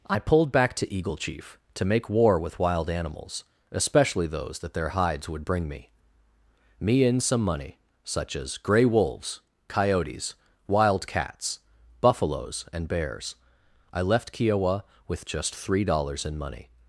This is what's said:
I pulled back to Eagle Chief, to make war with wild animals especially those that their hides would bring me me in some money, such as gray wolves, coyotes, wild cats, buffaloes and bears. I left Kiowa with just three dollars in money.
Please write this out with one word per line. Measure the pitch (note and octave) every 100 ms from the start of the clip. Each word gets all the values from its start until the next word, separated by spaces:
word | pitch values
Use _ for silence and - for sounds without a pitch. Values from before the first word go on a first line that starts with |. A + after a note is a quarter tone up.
| -
I | G#2
pulled | - D#3+ D#3+
back | C3 B2+
to | - -
Eagle | G2 F2 D2+
Chief, | - - - - _
to | -
make | F#2+ A2+ -
war | G#2+ A2+ F2
with | E2 -
wild | F2+ E2+ E2
animals | F2 D#2+ - - - - _ _
especially | - - D3 C#3 G2 E2
those | D2+ C2 -
that | E2+
their | F2 D#2+
hides | F#2+ F2+ D2+ E2
would | D#2
bring | D#2 F#2 D#2+
me | C#2 - _ _ _ _ _ _ _ _ _
me | F#2 C3
in | B2+ B2
some | - B2
money, | G2+ D#2 C2+ - _ _
such | - F2 C#2+
as | C#2+ C2 -
gray | - G#2+
wolves, | B2+ A2 D#2+ A1+ - - _ _ _
coyotes, | G#2+ G2+ F#2+ D2 B1 - - _ _ -
wild | G2+ G#2+ G2 -
cats, | F#2 - - - - _ _ - -
buffaloes | A#2+ C3+ D#2+ C2+ B1+ - -
and | E2+ E2
bears. | F2 D2+ G1+ - - _ _ _ _ _
I | F2+
left | F#2 A#2 -
Kiowa | - A2+ G2+ F#2 G2 - _ -
with | E2+
just | - D#2 -
three | - - G2
dollars | F#2+ D#2+ C#2+ C#2+ -
in | D2+
money. | C#2+ A#1 - _